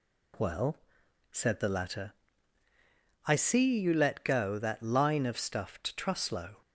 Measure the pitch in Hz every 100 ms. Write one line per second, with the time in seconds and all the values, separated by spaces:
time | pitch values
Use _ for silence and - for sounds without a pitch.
0 | _ _ _ - 98 82 131 - _ _
1 | _ _ _ - 120 104 107 95 92 -
2 | 101 _ _ _ _ _ _ _ _ _
3 | _ _ - 151 - 240 262 233 180 160
4 | 143 - - 131 98 104 110 107 113 127
5 | 147 151 127 113 - 107 98 - - -
6 | - 185 - 98 90 107 _